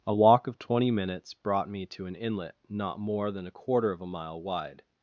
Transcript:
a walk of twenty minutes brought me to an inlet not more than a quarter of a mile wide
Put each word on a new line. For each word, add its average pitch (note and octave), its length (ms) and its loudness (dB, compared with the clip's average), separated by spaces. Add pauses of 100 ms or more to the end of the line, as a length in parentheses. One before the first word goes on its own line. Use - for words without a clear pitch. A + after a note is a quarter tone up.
a G#2 80 0
walk A2 320 8
of B2+ 100 -10
twenty A#2+ 320 2
minutes F#2 460 -4
brought G2 340 0
me G2 160 -8
to F#2 220 -10
an F#2 80 -8
inlet G2 400 -6 (120)
not G#2 320 -4
more G#2 320 -2
than F#2+ 140 -8
a F2+ 60 -12
quarter A#2 420 0
of F2 100 -6
a F#2 60 -10
mile E2 340 -8
wide E2 420 -8 (200)